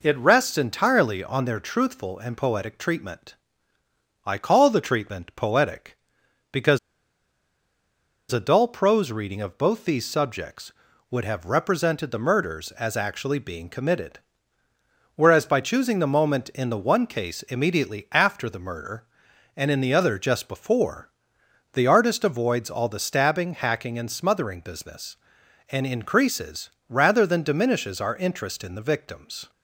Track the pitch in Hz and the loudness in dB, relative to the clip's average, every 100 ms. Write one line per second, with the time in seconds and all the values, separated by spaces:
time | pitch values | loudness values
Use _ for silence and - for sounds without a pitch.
0 | 156 139 135 247 - - 123 - 220 254 | 2 4 6 6 4 -2 -2 0 4 4
1 | 127 95 92 131 123 107 - 233 254 - | 2 0 -4 -2 -2 -4 -4 -2 -2 -4
2 | 95 95 120 117 131 107 107 - - 170 | -10 -8 -10 -2 0 0 -4 -6 -4 -4
3 | 90 85 - - _ _ _ _ _ _ | -6 -14 -18 -20 _ _ _ _ _ _
4 | _ _ - 98 - 208 285 214 - 117 | _ _ -6 -6 4 6 8 4 0 -2
5 | 101 95 87 - 110 123 127 80 - _ | -2 -10 -12 -4 0 2 2 -2 -18 _
6 | _ _ _ _ _ 135 147 143 _ _ | _ _ _ _ _ 0 4 4 _ _
7 | _ _ _ _ _ _ _ _ _ _ | _ _ _ _ _ _ _ _ _ _
8 | _ _ - 120 98 175 240 - 196 220 | _ _ -4 -4 4 4 4 2 2 2
9 | 147 110 101 98 101 _ 160 226 - 135 | 0 -6 -6 -6 -8 _ 0 0 -2 -2
10 | - 151 139 101 78 - - _ _ _ | -2 -2 -2 -6 -12 -14 -20 _ _ _
11 | _ 123 107 104 85 143 - 175 165 156 | _ -4 -4 -6 0 -2 0 0 0 -2
12 | 143 110 131 208 90 80 - - 113 113 | -6 -2 0 0 0 -10 -14 -6 -6 -4
13 | 101 - 135 143 107 85 85 - 139 175 | -6 -6 -4 -4 -6 -12 -10 -6 -2 -2
14 | 82 - _ _ _ _ _ _ _ _ | -6 -16 _ _ _ _ _ _ _ _
15 | _ - 160 160 - 135 131 247 247 202 | _ 4 6 6 4 -2 0 -2 0 0
16 | 147 143 151 139 117 - 123 107 104 208 | 2 2 2 0 -4 -6 -4 -2 2 2
17 | 240 - 90 - - 123 156 170 123 104 | 0 -4 -6 -10 -8 -2 0 0 -2 -6
18 | - 151 196 - 120 95 90 85 90 110 | -2 2 2 0 -8 -8 -10 -10 -10 -12
19 | _ _ _ _ _ - 139 139 131 151 | _ _ _ _ _ -4 0 2 4 4
20 | 175 98 135 120 - - - 247 165 - | 2 0 0 -2 -2 -12 0 0 0 -4
21 | - _ _ _ _ _ _ - 123 190 | -20 _ _ _ _ _ _ 0 6 6
22 | 233 - 202 120 117 120 113 - 117 107 | 4 0 -2 0 0 0 -2 -4 -4 -4
23 | - 139 143 156 175 165 123 113 123 117 | -2 2 2 2 -4 -4 -2 -2 -4 -6
24 | 117 - 185 202 117 90 95 80 - 82 | -6 -4 -2 0 -4 -8 -12 -14 -14 -14
25 | - - _ _ _ _ _ 135 131 123 | -16 -16 _ _ _ _ _ -6 -4 -6
26 | 101 226 269 - 76 76 - _ _ 123 | 0 2 2 -2 -8 -12 -14 _ _ 4
27 | 160 220 190 170 151 147 247 233 104 92 | 4 6 2 2 0 0 2 0 -4 -6
28 | 101 113 185 185 98 - 92 95 120 147 | -4 -2 -4 -4 -8 -8 -10 -8 -2 -4
29 | - - - - - _ | -4 -18 -14 -16 -16 _